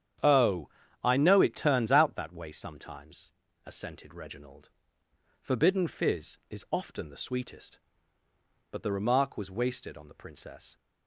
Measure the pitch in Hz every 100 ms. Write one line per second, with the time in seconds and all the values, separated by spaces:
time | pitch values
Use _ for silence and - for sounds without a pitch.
0 | _ _ 147 139 117 90 - _ _ _
1 | 123 131 156 196 131 - 156 131 117 135
2 | 160 - 80 85 80 - 92 73 - 73
3 | 76 76 - _ _ _ - - 90 80
4 | 78 85 76 73 71 71 - _ _ _
5 | _ _ _ _ - 123 160 190 170 -
6 | 165 87 80 - _ 107 - 180 - -
7 | 80 69 - 127 123 76 - - _ _
8 | _ _ _ _ _ _ _ 101 107 98
9 | 107 127 135 - 92 95 123 - - 71
10 | 76 - 85 76 - 69 - - _ _